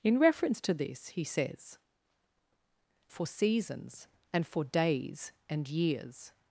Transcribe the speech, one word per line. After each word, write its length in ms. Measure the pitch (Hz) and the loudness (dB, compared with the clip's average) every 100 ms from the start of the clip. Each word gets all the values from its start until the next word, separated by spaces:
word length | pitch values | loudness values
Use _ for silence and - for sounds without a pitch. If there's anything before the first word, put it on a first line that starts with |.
In 140 | 214 247 | 4 6
reference 420 | 320 311 311 233 | 6 6 -2 0
to 120 | - | -2
this 360 | 156 143 127 - | -2 -2 -6 -10
he 140 | - | -6
says: 540 | 151 - 131 - - - _ _ _ _ _ _ _ _ _ _ _ _ _ | -2 -2 -2 -4 -18 -20 _ _ _ _ _ _ _ _ _ _ _ _ _
"For 200 | - 165 | -6 -6
seasons, 840 | - 214 226 - 131 - - - _ _ | 0 2 2 -2 -8 -12 -18 -20 _ _
and 160 | 175 160 | -2 0
for 160 | 165 | -4
days, 720 | 143 170 165 135 - - - _ - | 0 2 4 2 -2 -10 -16 _ -6
and 180 | 151 135 | -6 -2
years." 680 | 156 170 131 123 - - _ _ | 0 0 0 -6 -16 -20 _ _